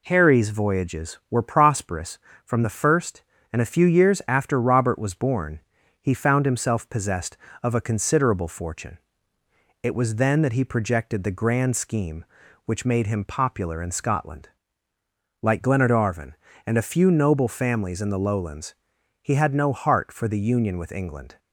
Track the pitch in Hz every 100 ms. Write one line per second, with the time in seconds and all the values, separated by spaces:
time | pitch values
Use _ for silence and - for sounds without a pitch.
0 | - 180 170 127 107 107 104 95 90 80
1 | 85 - _ 117 107 160 151 139 - 82
2 | 82 - _ - _ 120 113 - 147 170
3 | - - _ _ _ 113 113 - 175 170
4 | 190 196 - 135 - 135 120 127 127 -
5 | 107 90 127 120 76 78 _ _ _ _
6 | - 127 147 139 139 127 131 117 - 113
7 | 98 92 - - - - 120 117 - 110
8 | - 156 131 92 85 - 82 80 - 85
9 | _ _ _ _ _ _ _ _ 117 95
10 | 117 110 131 147 151 117 131 123 107 117
11 | - 107 98 92 113 123 127 120 - 113
12 | 87 80 - _ - _ - 113 127 120
13 | 107 110 98 - 131 - 87 82 87 -
14 | 117 101 - 73 - _ _ _ _ _
15 | _ _ _ _ 110 110 123 135 123 117
16 | 104 85 69 - _ - - 113 - 165
17 | 185 160 147 143 123 - 123 117 92 90
18 | 101 95 101 101 85 73 - _ _ _
19 | _ _ - 139 151 139 147 131 156 117
20 | - - 113 104 107 123 107 90 82 -
21 | 90 73 64 - _